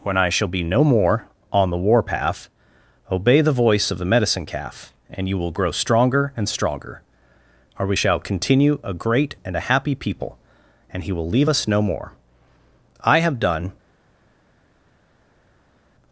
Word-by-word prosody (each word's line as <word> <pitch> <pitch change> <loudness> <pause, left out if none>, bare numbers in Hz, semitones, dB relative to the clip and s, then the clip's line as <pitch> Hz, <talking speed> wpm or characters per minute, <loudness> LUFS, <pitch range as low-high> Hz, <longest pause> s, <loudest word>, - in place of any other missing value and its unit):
When 95 -2 -2
I 95 -1 +3
shall 85 - +1
be 90 0 -3
no 95 - +2
more 125 -8 +3 0.3
on 100 -2 +3
the 85 - -3
war 110 +6 +4
path, - - -4 0.6
obey 120 - +4
the 155 0 +3
voice 115 -7 +2
of 95 - -5
the 90 - -5
Medicine 110 +1 +2
Calf, - - -11 0.2
and 95 0 -6
you 95 - -2
will 85 -1 -4
grow - - -1
stronger 130 +4 +2
and 105 -3 -2
stronger; - - -5 0.7
or 95 - -2
we 100 0 -1
shall 95 -3 +2
continue 135 - +2
a 100 - -6
great 120 - -1
and 95 -2 -6
a - - -2
happy 135 +3 +1
people, - - -7 0.6
and 95 - -7
he 100 - -6
will 85 -3 -4
leave 145 - +3
us 150 -2 +2
no 105 -1 +1
more. 105 - -4 0.9
I 160 - +6
have 165 -7 -1
done." 85 +1 -1
105 Hz, 165 wpm, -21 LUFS, 95-135 Hz, 0.9 s, I